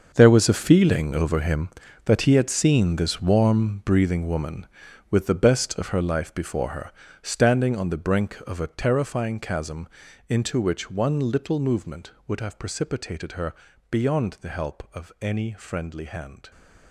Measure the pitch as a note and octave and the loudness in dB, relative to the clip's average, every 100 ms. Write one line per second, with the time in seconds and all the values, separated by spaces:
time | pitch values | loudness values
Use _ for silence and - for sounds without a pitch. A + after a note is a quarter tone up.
0 | _ - A#2 A2+ - G#2 - F3 F#3 E2+ | _ 8 10 10 4 0 6 6 6 2
1 | D2+ D2 D#2+ D#2+ D#2 D#2 E2 - - - | -2 -2 0 0 0 -2 -4 -10 -20 -10
2 | - A2+ - C3+ B2+ - D#3 C#3+ F2+ E2 | 0 2 4 4 2 0 2 4 2 0
3 | E2 - F2+ G#2+ A2 A2 A2 G2+ - F#2+ | -2 -2 2 4 4 2 0 -4 2 2
4 | F#2 F2 E2 E2 D2 E2 - - - - | 2 0 -2 -4 -6 -10 -16 -20 -20 -20
5 | _ G2 - F#2 A#2 C3 - - - F#2+ | _ -2 0 4 4 4 -4 -8 -4 -2
6 | F2 D#2+ D#2+ - E2 D#2 B1+ D2 - - | 0 -2 -4 -8 -6 -6 -6 -8 -14 -18
7 | - - - - A#2+ B2 B2+ A#2 F#2 E2 | -20 -18 -12 2 2 4 0 -2 -4 -4
8 | F#2 G2 G2+ - - E2+ D#2+ - B2 C3 | 0 0 -2 -8 -12 -8 -8 -4 -2 0
9 | C#3 B2+ A#2 A2 - E2+ D#2 D#2 E2+ - | -2 -4 -6 -8 -6 -6 -6 -10 -12 -18
10 | - - _ A#2 A#2 C3+ G2 E2+ - F#2 | -20 -20 _ -2 -2 -2 -2 -4 -6 -4
11 | B2 D3 B2+ C#3 - D#3 C3+ A2+ E2+ D#2 | -2 0 -2 -2 -2 -2 0 -2 -4 -14
12 | - _ - G#2 G#2+ - G2+ - D#3 C#3 | -18 _ -8 -8 -8 -10 -12 -8 -6 -8
13 | - F2 E2 - E2 - - _ _ A#2 | -8 -10 -10 -8 -8 -8 -20 _ _ -2
14 | B2+ D3+ G#2+ - F2 E2 D2+ - - - | 0 0 -2 -6 -12 -8 -8 -10 -18 -16
15 | D#2+ _ G#2 G#2+ A2 G#2 - F2 E2 D#2 | -18 _ -6 -4 -6 -10 -10 -8 -8 -10
16 | D#2+ F2 C#2 C2 - _ _ _ _ | -12 -12 -14 -18 -20 _ _ _ _